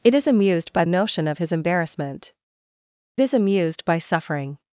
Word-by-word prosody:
It 235 Hz, +3 st, +6 dB
is 285 Hz, -, +2 dB
amused 195 Hz, -, +2 dB
by -, -, +3 dB
notion 180 Hz, -2 st, 0 dB
of 150 Hz, -, -3 dB
his 165 Hz, +1 st, -4 dB
embarrassment. 165 Hz, -, -3 dB, 0.9 s
Is 270 Hz, 0 st, +2 dB
amused 195 Hz, -8 st, +1 dB
by 170 Hz, -2 st, +1 dB
suffering. 150 Hz, -4 st, -3 dB
170 Hz, 150 wpm, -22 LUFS, 160-200 Hz, 0.9 s, It